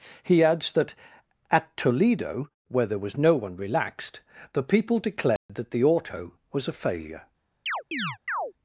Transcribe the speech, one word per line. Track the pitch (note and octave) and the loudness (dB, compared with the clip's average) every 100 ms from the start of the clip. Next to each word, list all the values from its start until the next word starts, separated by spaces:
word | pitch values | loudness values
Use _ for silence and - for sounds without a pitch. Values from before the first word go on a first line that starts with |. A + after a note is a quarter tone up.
| - - | -20 -18
He | - F3 | 2 6
adds | D#3+ E3 - | 6 4 0
that, | E3 D3 - - - _ _ _ | 0 0 -6 -20 -20 _ _ _
at | D#3+ - - | 0 0 0
Toledo, | C3+ B2 A3+ G3+ D#2+ G2+ D3 _ _ | 2 4 2 2 -4 -8 -10 _ _
where | B2 A2 | -2 0
there | G#2 | -2
was | G2+ A#2 | -4 2
no | D#3 | 4
one | D3+ G2+ | 4 -2
relaxed, | F2+ G2 D3+ G2 - - - _ - - | -8 -4 -2 -4 -8 -16 -16 _ -20 -6
the | C#3+ | -6
people | C3+ G#3 - A#3 | 0 0 2 -2
declared | G#3+ - C#3 G#2+ _ | -2 -2 0 0 _
that | G2+ A#2 | -12 -6
the | A#2 | 0
auto | C#3 E3 - F2 F2 _ _ | 2 2 -2 -12 -12 _ _
was | C#3+ C3 | -6 -6
a | |
failure. | - B2+ F2 D#2 D#2+ _ _ _ _ - G#5 - C#4+ F3+ - - C6+ D5+ - | -6 -4 -4 -10 -16 _ _ _ _ -10 -10 -8 -6 -6 -8 -8 -8 -8 -10